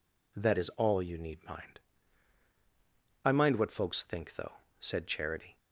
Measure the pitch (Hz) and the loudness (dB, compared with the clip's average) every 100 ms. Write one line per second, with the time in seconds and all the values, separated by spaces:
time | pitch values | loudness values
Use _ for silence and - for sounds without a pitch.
0 | _ _ _ - 107 95 85 - 113 98 | _ _ _ 0 2 2 0 2 2 4
1 | 90 85 82 78 - 80 - - _ _ | 0 -6 -8 -10 -12 -14 -14 -20 _ _
2 | _ _ _ _ _ _ _ _ _ _ | _ _ _ _ _ _ _ _ _ _
3 | _ _ 139 139 147 110 104 - 92 - | _ _ 2 4 4 4 0 0 -2 -2
4 | - 87 78 - - - _ _ - 92 | -4 -8 -8 -10 -10 -12 _ _ -6 -6
5 | 85 - 78 80 - _ _ | -4 -4 -4 -4 -10 _ _